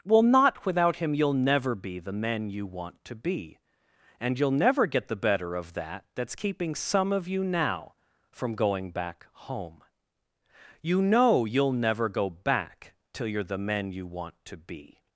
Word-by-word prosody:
well 220 +3 +7
not 265 +1 +6
Without 175 -2 +3
Him 160 -3 -1
you'll 145 -1 +2
never 135 -1 +2
be 95 -2 -8
the 90 +3 -9
men 110 +1 -3
you 100 0 -6
want 90 -2 -11
to 120 - -10
be, 110 - -5 0.6
and 125 +2 -2
you'll 145 -1 +3
never 250 - +5
get 130 - -1
the 115 - -3
better 100 -5 0
of 85 -1 -7
that - - -8
that's 125 - -5
keeping 180 -6 -4
some 195 +3 +1
of 195 -3 -1
you 190 +1 -1
now 175 -5 -1 0.4
from 120 -3 -5
going 100 -4 -1
back 85 0 -7
home. 80 -3 -10 1.0
You 180 +4 +2
know 220 - +5
you'll 135 +4 +2
never 115 -2 +1
go 95 -1 -1
back 85 +2 -3 0.2
till - - -5
you're 105 -1 -2
the 95 +1 -5
men 100 0 -2
you 95 0 -9
want 90 -1 -9
to 100 - -13
be." 80 -3 -15
115 Hz, 180 wpm, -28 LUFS, -, 1.0 s, well